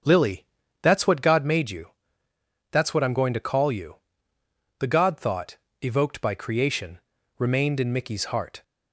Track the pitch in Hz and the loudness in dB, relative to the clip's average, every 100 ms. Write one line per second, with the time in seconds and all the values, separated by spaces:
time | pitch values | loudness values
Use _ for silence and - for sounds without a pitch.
0 | 143 175 120 92 _ _ _ _ 160 190 | 6 4 4 -2 _ _ _ _ 2 4
1 | - 156 160 160 143 165 123 87 80 _ | 2 2 4 2 2 -2 -2 -8 -14 _
2 | _ _ _ _ _ _ _ 151 160 156 | _ _ _ _ _ _ _ -2 0 0
3 | 131 127 131 113 - 135 147 107 80 - | 0 0 0 -2 -2 0 0 -2 -8 -16
4 | _ _ _ _ _ _ _ _ 131 156 | _ _ _ _ _ _ _ _ 0 2
5 | 190 160 113 92 - - _ _ 127 127 | 2 0 -4 -4 -8 -16 _ _ -2 0
6 | 143 - 110 101 - 113 139 - 87 87 | -2 -2 -4 -4 -4 -2 -2 -4 -10 -16
7 | _ _ _ _ 123 131 143 139 123 127 | _ _ _ _ 0 0 0 -2 -2 -4
8 | - 104 - 117 90 - _ _ _ | -4 -8 -4 -4 -6 -14 _ _ _